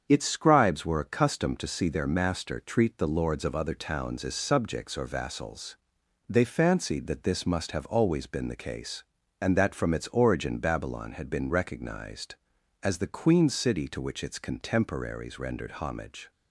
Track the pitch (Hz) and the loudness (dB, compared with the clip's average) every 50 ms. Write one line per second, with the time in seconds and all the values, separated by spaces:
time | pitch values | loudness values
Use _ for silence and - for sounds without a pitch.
0 | _ _ 143 139 - - - - - 160 151 143 117 95 78 73 - 82 80 78 | _ _ 4 4 4 -4 -6 2 6 8 8 8 8 6 2 0 -2 0 0 0
1 | 76 _ - - 151 143 - - - 69 65 - - - - - - 85 - 82 | -2 _ 0 0 0 0 2 -2 -2 -2 -2 -2 -6 -8 -2 0 0 0 0 0
2 | 71 69 82 87 90 92 92 - - - 65 60 _ - - 120 117 113 _ - | 0 0 2 2 2 0 0 -4 -6 -8 -8 -8 _ -2 2 4 4 2 _ -2
3 | - 76 78 85 82 80 78 69 - 73 - 78 80 78 73 _ - - 78 71 | 0 0 2 2 2 0 0 0 -2 -2 -2 -2 -2 -2 -4 _ -4 -4 -4 -2
4 | 65 62 62 64 - 65 - - - - 143 139 113 - - 58 - - - 76 | -2 -4 -6 -4 -6 -6 -6 -6 0 0 2 0 0 -2 -6 -8 -8 -6 -6 -6
5 | 65 58 67 64 64 67 - - 65 53 55 - - - - _ _ _ _ _ | -6 -4 -4 -6 -6 -6 -8 -10 -10 -12 -12 -14 -14 -16 -16 _ _ _ _ _
6 | _ _ _ _ _ - 101 120 123 - - - 165 175 185 175 - - 78 69 | _ _ _ _ _ 2 4 4 4 4 2 4 4 4 4 2 0 -2 -4 -4
7 | 64 78 76 - - 95 90 - - 90 85 85 - - - 78 71 - - 117 | -2 -4 -6 -2 0 0 0 0 0 0 0 0 -2 -4 -6 -6 -6 0 2 2
8 | 113 92 80 69 64 - - 69 64 60 58 - - - 58 58 60 - - - | 4 4 2 -2 -4 -6 -6 -4 -4 -4 -6 -8 -8 -8 -8 -8 -10 -12 -12 -12
9 | - _ _ _ _ _ _ _ 98 95 92 95 95 98 - - 101 85 80 76 | -14 _ _ _ _ _ _ _ 0 2 4 4 4 2 2 0 0 0 0 0
10 | - - - 120 123 117 95 73 - 67 60 58 67 82 82 78 - 65 62 58 | -2 -2 2 4 4 4 4 2 0 -4 -4 -2 0 0 0 0 -2 -4 -6 -8
11 | 55 57 58 - 76 67 78 69 65 65 80 90 90 - - 58 60 57 55 52 | -10 -10 -10 -10 -6 -4 -2 -2 0 2 0 0 0 0 -6 -8 -8 -10 -8 -10
12 | 55 52 53 - - _ - _ _ _ _ _ _ _ _ _ - 101 92 - | -10 -12 -12 -12 -12 _ -14 _ _ _ _ _ _ _ _ _ -2 -2 0 0
13 | 98 - - - - 165 165 175 165 139 - - - 127 107 82 71 67 - - | -4 -6 -6 0 4 6 6 8 6 4 4 2 0 0 0 0 -2 -4 -6 -6
14 | 67 67 - - - 71 - - - - 65 - - - - 113 110 - - 67 | -6 -6 -6 -6 -8 -8 -8 -8 -6 -6 -6 -6 -4 0 2 2 2 2 -2 -4
15 | 60 58 57 58 58 60 - - 64 64 62 62 57 55 - - 78 69 58 57 | -4 -6 -6 -8 -10 -10 -8 -6 -6 -4 -4 -6 -8 -10 -8 -6 -6 -6 -6 -8
16 | 53 55 - - - - _ _ _ _ | -10 -12 -14 -18 -18 -18 _ _ _ _